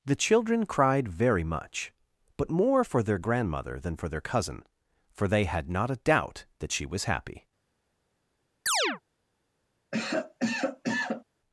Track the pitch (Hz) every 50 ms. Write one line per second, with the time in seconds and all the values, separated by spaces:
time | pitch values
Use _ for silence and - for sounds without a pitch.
0 | _ 131 139 - - - 220 233 233 220 233 233 214 - - - 135 131 135 139
1 | 131 104 85 80 117 127 113 87 80 80 82 71 - - - - - - _ _
2 | _ _ _ _ _ _ _ - - - 160 175 202 262 269 262 240 - - 123
3 | 110 104 104 90 80 110 117 123 117 92 76 69 62 - 62 67 69 87 82 -
4 | - 82 73 78 - - - 117 87 - 62 - - _ _ _ _ _ _ _
5 | _ _ _ - 104 92 104 107 104 80 92 85 71 71 87 92 107 127 135 117
6 | _ 156 156 123 76 - - - - _ _ _ 76 71 - - 73 67 82 98
7 | - - 87 62 - - - - _ _ _ _ _ _ _ _ _ _ _ _
8 | _ _ _ _ _ _ _ _ _ _ _ _ _ - 932 762 539 359 233 -
9 | _ _ _ _ _ _ _ _ _ _ _ _ _ _ _ _ _ _ - 220
10 | - - 311 - - - _ _ 247 220 - 906 - - - - _ 233 226 -
11 | 262 - 220 - - _ _ _ _ _